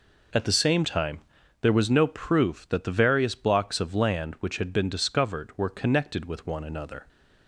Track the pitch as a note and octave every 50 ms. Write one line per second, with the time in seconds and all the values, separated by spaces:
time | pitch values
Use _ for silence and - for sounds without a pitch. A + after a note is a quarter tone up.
0 | _ _ _ _ _ _ - A#2 - A2+ G2+ - - D3+ E3 F3 E3 - - E2+
1 | D#2+ D2+ D2+ D#2+ _ _ _ _ _ _ _ _ - A#2 G#2+ A2+ A2 A2 B2 D3
2 | D#3 D3+ - - - - E3+ D#3+ B2+ F2+ D2+ - - _ - F2+ - F#2 F2+ G2
3 | A2+ B2 C3+ C3+ C3 A#2 - _ - G#2+ G2+ G2+ G2+ - - - F#2+ E2 F#2+ G2+
4 | A2+ A2 F#2+ E2 D#2+ D#2+ E2 - - F2+ - - G#2 F#2 F#2 G#2 F#2+ F#2+ F#2 F2+
5 | - - - C#3+ C#3 A2+ F#2 D2+ D2+ - - - G2 F#2 - - - B2 B2+ D3
6 | C#3+ - - F2+ E2+ E2+ E2 - - F2 D#2+ D#2 D#2 D#2 D#2+ D#2 D2+ D2 - -
7 | - - _ _ _ _ _ _ _